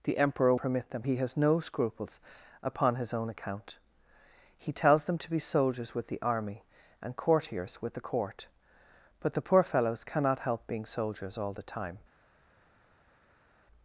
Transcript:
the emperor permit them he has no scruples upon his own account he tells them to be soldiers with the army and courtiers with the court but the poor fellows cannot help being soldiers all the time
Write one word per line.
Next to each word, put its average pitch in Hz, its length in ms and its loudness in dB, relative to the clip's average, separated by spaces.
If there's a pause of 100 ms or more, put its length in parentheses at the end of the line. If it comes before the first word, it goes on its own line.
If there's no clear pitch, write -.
the - 140 0
emperor 135 380 4
permit 127 340 -2
them 117 140 -6
he 127 160 0
has 127 180 -2
no 151 240 4
scruples - 640 -2 (420)
upon 127 320 2
his 123 180 -4
own 113 160 -2
account 101 500 -8 (800)
he - 140 -6
tells 151 340 6
them 170 140 0
to - 120 -8
be 165 80 0
soldiers 131 540 2
with 120 140 -4
the - 160 -6
army 107 400 -2 (380)
and 123 160 -8
courtiers 147 640 0
with 117 140 -6
the - 80 -8
court - 460 -4 (760)
but 151 120 -2
the 151 80 0
poor 185 220 6
fellows 117 400 0
cannot 135 380 0
help 120 260 -4
being 110 180 -6
soldiers 107 520 -4
all 101 160 -4
the 104 100 -10
time 95 360 -8 (1900)